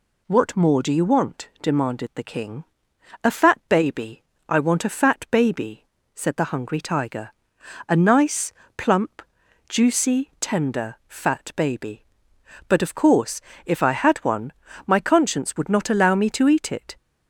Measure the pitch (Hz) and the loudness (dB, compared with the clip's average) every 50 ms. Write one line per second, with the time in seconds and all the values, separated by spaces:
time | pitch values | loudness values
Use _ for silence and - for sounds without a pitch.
0 | _ _ _ _ _ - 180 240 - - - 190 175 160 147 131 127 151 143 156 | _ _ _ _ _ 0 2 2 2 2 0 2 4 4 4 2 0 0 0 0
1 | 175 190 269 269 175 107 - - - _ _ _ - 160 143 143 139 127 123 123 | 2 2 2 0 0 -2 -6 -16 -20 _ _ _ -2 0 0 2 0 -2 -4 -6
2 | 123 - _ - 117 - - 123 110 107 107 135 165 _ _ _ _ _ _ _ | -10 -10 _ -12 -12 -8 -8 -8 -8 -8 -10 -14 -16 _ _ _ _ _ _ _
3 | _ - - - - 233 - - - 339 - _ _ _ 202 165 165 143 - - | _ -20 -20 -2 -2 -2 0 4 2 2 2 _ _ _ 2 2 2 0 -2 -6
4 | 113 110 113 _ _ _ _ _ _ - 160 156 143 160 170 170 - 220 - - | -10 -10 -14 _ _ _ _ _ _ -2 0 0 2 2 0 0 -2 -6 -2 2
5 | - 269 - _ - _ - 226 240 226 208 - 113 110 110 _ _ _ _ _ | 2 2 2 _ -4 _ 2 2 2 2 0 -4 -8 -10 -10 _ _ _ _ _
6 | _ _ _ - - 160 147 - 165 - - 135 123 - 156 156 - - 160 147 | _ _ _ -6 -6 -4 -2 -2 -4 -4 -4 -8 -6 -6 -6 -8 -4 -4 -4 -4
7 | 123 117 - 110 107 - _ _ _ _ _ _ - - - - - - 170 165 | -4 -4 -8 -12 -12 -12 _ _ _ _ _ _ -20 -20 -20 -18 -2 0 2 4
8 | 180 202 233 277 294 302 - - - - _ _ - _ _ - - 240 196 185 | 6 6 6 4 4 2 -2 -6 -8 -10 _ _ -20 _ _ -6 0 0 2 2
9 | 220 - _ - - _ _ _ _ _ _ _ _ _ - 226 233 247 233 - | 0 -4 _ -20 -20 _ _ _ _ _ _ _ _ _ 0 2 2 2 2 0
10 | - 262 254 254 277 _ _ _ - - 220 175 147 135 120 123 113 110 113 _ | -2 0 -2 -2 -4 _ _ _ -6 -4 -2 -2 -2 -2 -2 -4 -6 -6 -10 _
11 | _ _ - - - 160 135 - _ - - - 160 143 123 117 - 107 107 - | _ _ -20 -4 -2 -2 -2 -2 _ -12 -4 -4 -2 -2 -4 -6 -10 -14 -14 -14
12 | _ _ _ _ _ _ _ _ _ _ - - - _ 196 175 180 - - - | _ _ _ _ _ _ _ _ _ _ -20 -20 0 _ 0 2 2 -4 -4 2
13 | - 311 254 139 110 - - - _ - - - _ - 170 - 156 131 135 - | 4 4 4 4 2 -2 -10 -14 _ -20 -20 -16 _ -6 -2 0 0 0 0 2
14 | - - 160 - - 127 110 107 110 139 _ _ _ - - - - - 190 196 | 2 2 0 2 -2 -2 -2 -2 -6 -12 _ _ _ -20 -20 -14 0 0 0 2
15 | - - 320 339 302 - - 147 131 - - - 151 - 202 208 - - 220 202 | 2 2 2 4 2 2 -2 -4 -6 -6 -6 -6 -2 0 0 -2 0 -2 0 2
16 | 190 185 190 196 208 214 - - 262 277 302 311 - - - - _ - - _ | 2 2 4 2 0 -2 0 2 2 4 4 2 0 -6 -10 -10 _ -16 -20 _
17 | _ _ _ _ _ | _ _ _ _ _